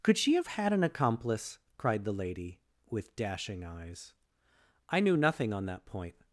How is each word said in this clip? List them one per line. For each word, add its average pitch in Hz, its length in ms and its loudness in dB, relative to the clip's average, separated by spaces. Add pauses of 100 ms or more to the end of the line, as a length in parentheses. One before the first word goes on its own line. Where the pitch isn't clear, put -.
"Could 220 140 6
she - 160 2
have 349 140 2
had 208 260 0
an 190 100 4
accomplice?" 117 760 0 (180)
cried 107 280 0
the 104 80 -2
lady, 90 460 -6 (300)
with - 260 -6
dashing 98 480 -6
eyes. 85 520 -14 (720)
I 170 100 2
knew 190 180 4
nothing 147 380 2
on 98 120 -2
that 92 220 -8
point. 87 280 -8 (180)